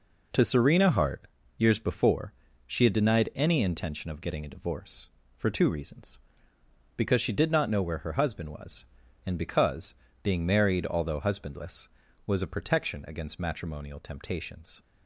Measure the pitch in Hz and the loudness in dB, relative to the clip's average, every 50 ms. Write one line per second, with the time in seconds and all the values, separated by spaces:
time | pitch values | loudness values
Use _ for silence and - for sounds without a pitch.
0 | _ _ _ _ _ _ - - 123 - - 123 117 139 160 180 196 185 127 104 | _ _ _ _ _ _ 2 2 4 4 4 4 6 6 6 6 4 4 4 4
1 | 78 67 69 - - - _ _ _ _ _ - 113 113 107 - - 95 - - | 2 2 0 -6 -12 -20 _ _ _ _ _ 2 4 4 4 4 0 -4 0 4
2 | - 113 82 - - 104 _ _ _ _ _ _ _ _ - - 123 117 92 110 | 4 4 4 2 -4 -10 _ _ _ _ _ _ _ _ 2 4 4 4 4 4
3 | 104 110 113 113 113 - - - 143 165 170 147 104 90 85 - - 82 76 - | 4 4 4 4 2 2 0 -2 0 2 2 2 2 0 0 -2 -4 -6 -6 -6
4 | - 82 78 73 - 85 76 78 76 73 69 - - 87 78 - - - - - | -8 -8 -8 -4 -4 -4 -4 -4 -6 -8 -10 -6 -6 -4 -4 -4 -8 -14 -18 -18
5 | - - _ _ _ _ _ _ - 110 - - 180 135 85 73 71 - - - | -18 -20 _ _ _ _ _ _ -2 -2 2 2 2 2 2 -2 -6 -8 -12 -14
6 | - - - - - _ _ _ _ _ _ _ _ _ _ _ _ _ _ - | -16 -18 -18 -18 -20 _ _ _ _ _ _ _ _ _ _ _ _ _ _ -4
7 | 117 - 135 117 - - 107 95 156 160 160 156 143 - 107 101 92 85 82 76 | 2 2 2 2 2 -2 0 0 2 2 2 0 2 2 0 0 0 0 -2 -4
8 | - 82 78 123 147 135 104 - 82 76 76 - - - - - - _ - - | -4 -4 0 0 0 0 -2 -6 -10 -10 -10 -12 -12 -12 -12 -12 -14 _ -20 -20
9 | - - _ _ _ 95 90 82 85 - - 160 131 82 65 78 - - - _ | -20 -20 _ _ _ -4 -4 -4 -4 0 2 2 2 2 0 -4 -8 -10 -10 _
10 | - _ _ _ _ 101 92 85 85 85 98 107 104 98 92 90 82 - 85 85 | -20 _ _ _ _ -2 0 0 2 2 4 4 4 4 2 0 -2 -2 -2 -2
11 | 80 80 78 73 73 104 101 - - 78 69 71 78 87 - - - - _ _ | -2 -2 -2 -2 -2 -2 -2 -2 -8 -12 -10 -10 -10 -8 -8 -10 -10 -14 _ _
12 | _ _ _ _ _ - 101 92 92 - - - - - 165 160 - - - 71 | _ _ _ _ _ -2 0 0 0 -2 -4 -8 0 0 0 0 0 -4 -8 -8
13 | 73 80 80 82 82 78 - - 90 90 87 - - 82 78 73 73 71 71 71 | -12 -10 -8 -8 -8 -8 -6 -4 -4 -4 -4 -4 -6 -8 -6 -8 -8 -10 -12 -12
14 | - - 73 69 - - 95 80 - - - 80 80 - - - _ _ _ _ | -12 -12 -12 -12 -6 -6 -6 -6 -6 -10 -14 -16 -16 -16 -18 -18 _ _ _ _
15 | _ | _